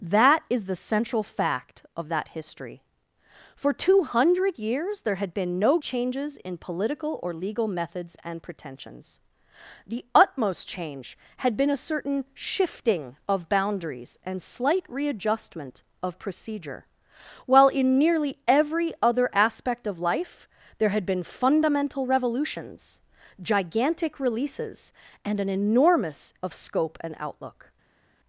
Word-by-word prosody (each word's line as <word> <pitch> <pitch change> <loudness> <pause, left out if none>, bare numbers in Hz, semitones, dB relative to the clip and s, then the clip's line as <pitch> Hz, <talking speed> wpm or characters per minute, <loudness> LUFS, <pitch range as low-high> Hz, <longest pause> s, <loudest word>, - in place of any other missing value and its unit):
That 230 - +6
is 240 -3 -1
the 190 0 -4
central 220 +4 +1
fact 125 - -4
of 170 -2 -8
that 160 -2 -3
history. 160 -1 -10 0.7
For 285 0 0
two 385 0 +5
hundred 355 +9 +2
years 285 - -3
there 205 -3 -1
had 190 -3 -5
been 180 -2 -2
no 270 - +4
changes 260 +3 -3
in 185 -1 -9
political 220 - -4
or 175 -1 -4
legal 210 +6 -3
methods 175 -2 -5
and 165 -1 -8
pretensions, 135 - -13 0.7
the 235 +4 -6
utmost 230 - +4
change 150 -8 -8 0.2
had 250 -4 0
been 275 +4 +2
a 285 - +2
certain 280 -1 -1
shifting 210 - -1
of 195 -4 -1
boundaries 190 -11 -2
and 185 0 -6
slight 295 - +2
readjustment 215 - -3 0.2
of 180 -1 -6
procedure, 200 -6 -4 0.6
while 270 +1 +9
in 260 -1 +3
nearly 300 -2 +2
every 310 +6 +3
other 250 +1 +4
aspect 225 +3 +2
of 185 -5 -5
life 175 - -3 0.3
there 215 -1 +3
had 210 -1 -1
been 185 -1 -2
fundamental 285 - +1
revolutions, 260 +2 -2 0.4
gigantic 225 - 0
releases, 260 +2 -3 0.3
and 205 0 -2
an 195 0 -1
enormous 210 - +3
of 185 -2 -5
scope 160 -1 +1
and 165 -2 -8
outlook. 150 -2 -11
220 Hz, 130 wpm, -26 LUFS, 180-275 Hz, 0.7 s, while